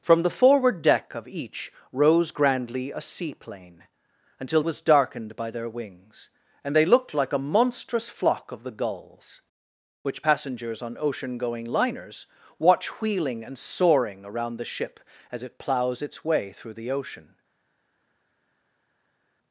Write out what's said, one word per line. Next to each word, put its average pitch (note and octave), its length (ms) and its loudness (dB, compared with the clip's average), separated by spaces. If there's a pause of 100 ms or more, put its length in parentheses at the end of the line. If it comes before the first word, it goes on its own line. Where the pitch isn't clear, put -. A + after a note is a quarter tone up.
From E3 220 6
the E3+ 80 2
forward B3+ 500 4
deck C#3 320 2
of A2+ 140 -10
each C#3+ 440 -10 (200)
rose D#3+ 400 4
grandly C3 600 0
a D3+ 100 -6
seaplane F#2+ 840 -6 (540)
until D3+ 240 2
was D#3 200 -2
darkened B2 560 4
by A#2 140 -6
their A#2 180 -8
wings, G#2+ 640 -12 (320)
and D3 140 -2
they D#3 100 6
looked B3 280 4
like C#3+ 180 0
a C#3 60 0
monstrous A3 720 0
flock - 440 0
of A2+ 100 -12
the B2 100 -6
gulls G2 680 -8 (640)
which C#3 180 -6
passengers B2 640 -2
on A#2+ 180 -8
ocean C3+ 380 -4
going A#2 260 -4
liners B2 600 -4 (320)
watch - 420 2
wheeling E3 420 -2
and B2 160 -10
soaring B2 680 2
around A#2 320 -6
the A#2 80 -6
ship - 340 -6 (320)
as B2 100 -8
it B2+ 160 -12
ploughs B2+ 440 -2
its - 240 -8
way A#2+ 260 0
through A2 220 -14
the A2+ 180 -6
ocean. G2 460 -8 (2250)